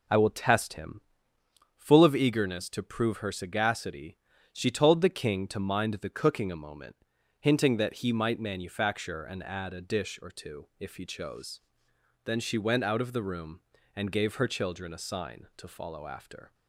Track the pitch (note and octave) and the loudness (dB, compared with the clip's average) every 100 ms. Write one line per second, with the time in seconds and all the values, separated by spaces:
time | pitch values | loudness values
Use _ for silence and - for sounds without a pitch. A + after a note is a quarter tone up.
0 | _ G#2+ G#2+ - - A#2 - - D#2+ - | _ 4 4 2 2 2 2 -12 -12 -14
1 | _ _ _ _ _ _ _ _ - D3 | _ _ _ _ _ _ _ _ 8 10
2 | E3 C3+ C3 A2 G2 F2+ - - G2 - | 10 8 2 2 -2 -4 -6 -8 -8 0
3 | A#2 G2+ G2+ - F#2 G#2 A2+ A#2 F#2+ D2 | 0 0 -6 -6 -6 2 2 2 -6 -10
4 | D#2 _ _ _ _ - C3 - D3+ E3+ | -16 _ _ _ _ -2 -2 6 8 8
5 | F3+ - A#2 F#2+ F#2+ - G2 G2+ A2 G#2 | 4 2 0 0 -4 -4 -2 0 0 -2
6 | G2 - D#3 - G2 E2 D2+ D2 B1 - | -8 0 0 2 -6 -6 -12 -14 -18 -20
7 | _ _ _ _ D3 D3 C#3+ A2 G#2+ - | _ _ _ _ 2 4 4 2 0 -2
8 | B2 A2+ A2 A#2 A2 F#2 F2 - G#2 - | -2 0 -2 -2 -4 -6 -8 -2 -2 -2
9 | - D#2+ D2+ F#2 - F#2+ F#2+ F2+ F2+ A2 | -8 -8 -10 -12 -8 -8 -8 -12 -4 -2
10 | F#2+ - F2 - - D2 - _ G2 - | -2 -10 -16 -14 -14 -14 -16 _ -14 -12
11 | F2+ - D#2+ A#1+ - - _ _ _ _ | -12 -10 -10 -10 -14 -16 _ _ _ _
12 | _ _ - A2+ - A#2 G#2 B2 G2+ A2+ | _ _ -4 -4 -2 -2 2 2 2 -2
13 | B2 A#2+ F#2+ F2 D#2+ E2 _ _ _ - | -2 -4 -4 -6 -10 -14 _ _ _ -6
14 | G2+ G#2 G#2+ - B2 - G2 F2 F2 D#2+ | -2 0 -2 0 -4 -2 -4 -6 -12 -12
15 | - G2 D2+ A1+ - - F2 - E2+ D#2 | -8 -8 -8 -14 -20 -20 -20 -12 -12 -10
16 | D2 C#2 - - - _ | -12 -14 -16 -20 -20 _